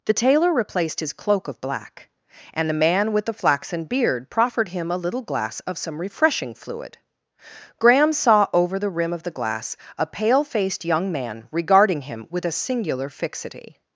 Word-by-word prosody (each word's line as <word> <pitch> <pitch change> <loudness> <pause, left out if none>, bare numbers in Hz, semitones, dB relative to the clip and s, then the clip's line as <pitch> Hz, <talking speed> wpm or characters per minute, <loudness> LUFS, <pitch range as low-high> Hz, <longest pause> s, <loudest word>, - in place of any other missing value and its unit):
The 215 - +3
tailor 290 - +4
replaced 185 - -1
his 155 -2 -3
cloak 205 -4 -1
of 140 -5 -9
black, 135 +1 -7 0.4
and 160 0 -1
the - - +1
man 180 +8 +2
with 210 0 +1
the 225 - -2
flaxen 165 -1 0
beard 155 - -1
proffered 230 -2 +1
him 175 -2 -5
a 175 - -1
little 180 +8 -3
glass 235 - -4
of 185 -2 -7
some 160 -1 -6
refreshing 280 - +1
fluid. 480 +1 -11 0.8
Graham 275 +6 +7
saw 225 -9 +5
over 175 +2 +2
the 205 +1 -2
rim 170 -2 -2
of 170 -1 -7
the 175 - -5
glass 110 -5 -4 0.2
a 160 - 0
pale 220 - +2
faced 195 - -2
young 170 +3 0
man 120 -7 -6
regarding 185 +1 +5
him 115 -5 -10
with 180 +1 -4
a 175 - 0
singular 160 - -2
fixity. - - -8
180 Hz, 180 wpm, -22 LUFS, 160-225 Hz, 0.8 s, Graham